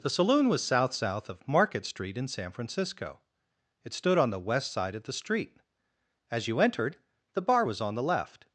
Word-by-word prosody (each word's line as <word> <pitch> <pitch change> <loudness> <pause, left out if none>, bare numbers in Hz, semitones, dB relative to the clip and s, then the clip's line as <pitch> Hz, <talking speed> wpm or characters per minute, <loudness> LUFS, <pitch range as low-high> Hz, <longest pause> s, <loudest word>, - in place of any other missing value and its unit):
The 140 - -1
saloon 250 - +5
was 225 - +2
south 130 +1 +3
south 105 -5 -3
of 90 - -13
Market 170 +9 +3
Street 95 +2 -7
in 130 +2 -3
San 95 -9 -6
Francisco. 180 - -6 0.6
It - - -13
stood 180 0 +2
on 145 -8 +5
the 95 -3 -5
west 135 +8 -1
side 95 +3 -3
of 110 - -9
the - - -9
street. - - -3 0.7
As 115 -1 -3
you 115 - -1
entered, 230 +3 +3 0.4
the 195 - -1
bar 240 +3 +4
was - - -3
on 105 -1 -3
the 120 - -3
left. - - -2
130 Hz, 205 wpm, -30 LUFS, 110-185 Hz, 0.7 s, saloon